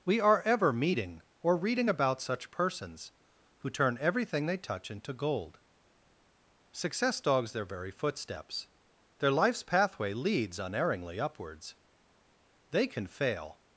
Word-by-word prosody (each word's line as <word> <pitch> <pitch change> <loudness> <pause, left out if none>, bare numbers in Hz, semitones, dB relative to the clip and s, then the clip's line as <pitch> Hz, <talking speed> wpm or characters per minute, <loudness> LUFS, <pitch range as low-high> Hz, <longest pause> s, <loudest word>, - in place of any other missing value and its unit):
We 190 +5 +3
are 210 -1 +7
ever 215 - +5
meeting 115 - 0 0.2
or 175 +2 +5
reading 225 +5 +2
about 135 -8 +2
such 130 -1 -4
persons 175 - -3 0.5
who 135 - -5
turn 130 -4 +2
everything 165 -2 +1
they 180 +3 0
touch 95 - -7
into 105 +6 -9
gold. 145 +3 -3 1.1
Success 255 -2 0
dogs 130 -6 +2
their 110 -3 -4
very 95 0 -8
footsteps. 145 +9 -5 0.5
Their 140 -1 +4
life's 220 - +3
pathway 180 - +2
leads 115 - -1
unerringly 90 -3 -2
upwards. 140 - -7 1.0
They - - +3
can - - -6
fail." - - -3
145 Hz, 130 wpm, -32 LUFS, -, 1.1 s, are